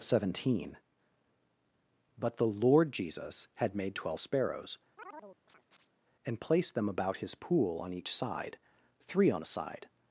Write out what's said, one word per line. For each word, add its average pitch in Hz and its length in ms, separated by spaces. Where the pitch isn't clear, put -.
Seventeen 95 760
But 117 200
the 117 100
Lord 127 440
Jesus 80 640
had 101 200
made 98 180
twelve 80 260
sparrows, 101 600
and 117 160
placed 165 360
them 104 120
about 95 280
his - 180
pool 98 440
on 90 180
each - 200
side, - 440
three 180 300
on 82 120
a 78 40
side. - 440